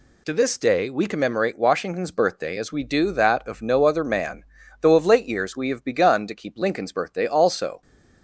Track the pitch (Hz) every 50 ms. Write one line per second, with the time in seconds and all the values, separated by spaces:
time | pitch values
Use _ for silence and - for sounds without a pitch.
0 | _ _ _ _ _ - 151 175 254 - - - - 117 98 87 98 127 131 135
1 | 202 208 - 160 135 123 117 110 110 120 - - 117 120 147 - - 190 170 175
2 | 180 - - - 113 92 - _ 78 78 90 104 110 - 147 147 131 123 139 147
3 | 165 202 180 127 107 110 117 - - 104 101 - 113 113 123 135 147 151 151 165
4 | 156 127 110 98 85 71 - - - _ _ _ - - - _ - 160 160 160
5 | 151 185 226 254 - 123 113 95 95 95 - 127 131 131 135 120 _ 135 123 143
6 | 175 175 120 104 104 104 110 - - 101 - 113 185 196 - - 95 92 - 92
7 | 85 82 _ 90 107 - 139 151 170 185 - - - - - - _ _ _ _
8 | _ _ _ _